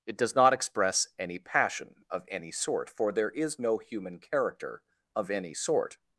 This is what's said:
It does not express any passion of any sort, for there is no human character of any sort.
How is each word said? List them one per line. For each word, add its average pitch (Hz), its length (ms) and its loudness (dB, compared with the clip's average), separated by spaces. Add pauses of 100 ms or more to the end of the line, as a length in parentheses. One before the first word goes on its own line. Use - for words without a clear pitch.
It 110 120 -8
does 117 180 0
not 127 180 8
express 98 540 2 (120)
any 90 180 -4
passion - 720 -2
of 90 180 -4
any 82 240 -8
sort, - 380 -2
for 107 220 0
there 107 180 2
is 147 300 -4
no 113 180 2
human 95 420 -8
character 98 640 -4 (320)
of 98 140 -2
any 92 240 -4
sort. - 460 -2 (180)